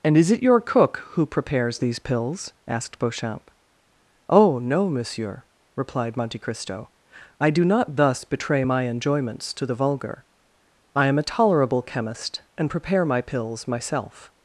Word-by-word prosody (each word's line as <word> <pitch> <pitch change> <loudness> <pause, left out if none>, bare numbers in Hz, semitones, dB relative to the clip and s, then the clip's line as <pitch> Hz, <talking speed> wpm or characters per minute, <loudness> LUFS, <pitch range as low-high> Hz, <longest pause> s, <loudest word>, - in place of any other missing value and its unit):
"And 155 0 +5
is 165 +5 +7
it 235 - +3
your 250 -2 +7
cook - - +4
who 165 -4 +1
prepares 125 -5 -2
these 120 -2 -1
pills?" 130 - -4
asked 115 +1 -5
Beauchamp. 115 -2 -5 0.8
"Oh, 195 -6 +7
no, 145 +12 0
monsieur," 115 - -5 0.3
replied 125 -3 -4
Monte 115 -1 -4
Cristo; 110 -5 -8 0.5
"I 150 +2 +4
do 175 +3 +3
not 200 - +2
thus 140 -3 +3
betray 140 0 -1
my 130 0 +1
enjoyments 120 0 -2
to 140 - -4
the 125 -2 -3
vulgar. 135 +1 -3 0.7
I 140 -1 +5
am 135 +1 +3
a 150 - +2
tolerable 150 - +3
chemist, 115 -2 -6 0.2
and 155 -2 -1
prepare 175 +2 0
my 125 -4 +1
pills 115 -4 -6
myself." 120 -1 -5
135 Hz, 155 wpm, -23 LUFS, 120-155 Hz, 0.8 s, is